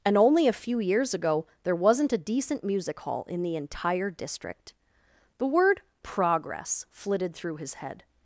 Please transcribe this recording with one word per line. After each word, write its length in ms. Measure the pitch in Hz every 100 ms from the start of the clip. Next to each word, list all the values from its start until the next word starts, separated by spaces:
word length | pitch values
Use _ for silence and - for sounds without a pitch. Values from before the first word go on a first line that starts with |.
And 140 | 202 202
only 300 | 233 320 285
a 60 |
few 260 | 202 - 240
years 340 | 190 208 269
ago 320 | 185 160 156 - _
there 120 | 175
wasn't 380 | 175 190 240 294
a 40 | 220
decent 460 | 156 247 - -
music 360 | 196 196 165 -
hall 240 | - 120 -
in 160 | 175
the 120 | 175
entire 540 | 165 143 - 170 180 196
district!" 640 | 165 156 - - - - _ _ _ _ _ _ _
The 100 | 269
word 340 | 320 370 392 _ _
"progress" 800 | - - 175 165 - - - - -
flitted 460 | - 196 196 180
through 220 | 165 170 151
his 180 | 160
head. 280 | - 139 - _ _